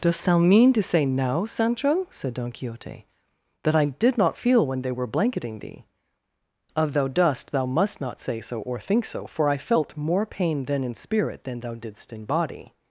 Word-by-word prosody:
"Dost 170 -1 +1
thou 175 -1 +5
mean 210 +9 +8
to 225 - +2
say 170 -6 +2
now, 135 +6 0
Sancho," 240 +11 0
said 130 -3 -5
Don 120 0 -5
Quixote, 120 -1 -10 0.6
"that 155 - +1
I 155 -2 +5
did 230 - +1
not 180 -6 +3
feel 245 -6 +4
when 130 -1 -3
they 130 0 -3
were 125 0 -3
blanketing 120 - -2
thee? - - -14 0.9
Of 155 -2 +1
thou 140 -2 +2
dost, 145 -1 +1
thou 130 -2 0
must 170 +11 0
not 130 -3 -6
say 115 - -5
so 115 -1 -6
or 125 +2 -5
think 220 +4 0
so, - - -7
for 155 -3 0
I 145 0 +2
felt 155 - 0
more 170 +8 0
pain 165 -10 -2
then 140 0 -1
in 120 -2 -5
spirit 215 - -2
than 125 -2 -7
thou 120 -1 -7
didst 115 0 -12
in 110 -1 -11
body. - - -3
145 Hz, 205 wpm, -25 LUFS, 125-195 Hz, 0.9 s, mean